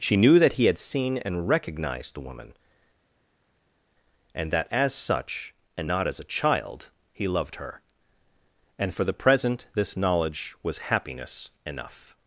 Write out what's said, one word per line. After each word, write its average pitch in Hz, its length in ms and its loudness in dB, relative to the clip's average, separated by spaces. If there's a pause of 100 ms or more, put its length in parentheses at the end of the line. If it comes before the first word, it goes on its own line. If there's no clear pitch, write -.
She - 160 4
knew 156 220 10
that 160 140 6
he 123 120 2
had 92 140 4
seen 131 400 -2
and 90 280 -4
recognized 78 680 -4
the 71 60 -8
woman, 60 340 -14 (1800)
and 80 180 -4
that 82 200 0
as 135 200 0
such - 640 -6 (240)
and 80 140 -4
not 90 200 0
as 73 120 -4
a 69 60 -12
child 73 680 -2 (200)
he 101 160 -6
loved 87 280 -2
her, - 260 -12 (960)
and 95 160 -2
for 101 100 -2
the 92 100 0
present 127 520 2 (100)
this 104 200 0
knowledge 87 680 0
was - 260 -6
happiness - 600 -6 (120)
enough. - 520 -14 (100)